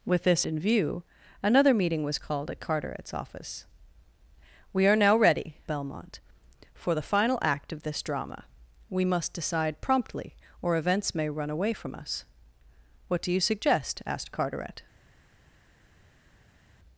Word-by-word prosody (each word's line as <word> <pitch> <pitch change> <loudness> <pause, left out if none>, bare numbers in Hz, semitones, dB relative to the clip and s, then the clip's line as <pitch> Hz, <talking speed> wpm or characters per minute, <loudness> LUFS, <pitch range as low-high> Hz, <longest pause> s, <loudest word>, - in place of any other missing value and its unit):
With 180 -1 +2
this 175 -3 +4
in 155 -1 -2
view, 195 -3 +1 0.4
another 265 +7 +7
meeting 170 -8 +1
was 145 0 -1
called 150 +2 -4
at - - -10
Carteret's 155 -2 -4
office. - - -8 1.1
"We 190 +1 +5
are 210 +1 +7
now 205 0 +7
ready," 190 -8 +4
Belmont, 140 -3 -7 0.5
"for 170 - -1
the 155 - -2
final 225 - +2
act 145 +2 0
of 155 - -9
this 155 -1 -3
drama. - - -6 0.4
We 185 0 0
must 180 -2 0
decide 160 -2 -2
promptly, 265 -2 -1 0.3
or 170 -1 +2
events 180 +4 +1
may 155 -1 -1
run 150 0 -4
away 200 +9 0
from - - -9
us." - - -6 0.8
"What 175 -1 -1
do 180 - -3
you 185 +1 +2
suggest?" 220 - +2
asked - - -5
Carteret. - - -5
175 Hz, 140 wpm, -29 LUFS, 155-205 Hz, 1.1 s, another